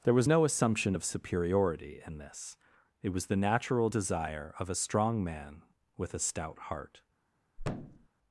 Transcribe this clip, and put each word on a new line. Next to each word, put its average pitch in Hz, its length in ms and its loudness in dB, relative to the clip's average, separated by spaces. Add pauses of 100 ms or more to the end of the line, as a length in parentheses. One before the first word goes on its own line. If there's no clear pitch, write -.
There 120 120 6
was 123 140 6
no 160 180 6
assumption 110 500 2
of 87 100 0
superiority 87 1000 0
in 78 140 -12
this. - 400 -14 (420)
It 107 100 -2
was 90 160 -2
the 101 100 0
natural 113 520 2
desire 80 720 -2
of 90 100 -4
a 92 60 -4
strong 107 480 2
man 76 400 -8 (340)
with 90 160 -4
a - 60 -8
stout - 400 -6
heart. - 460 -10 (1300)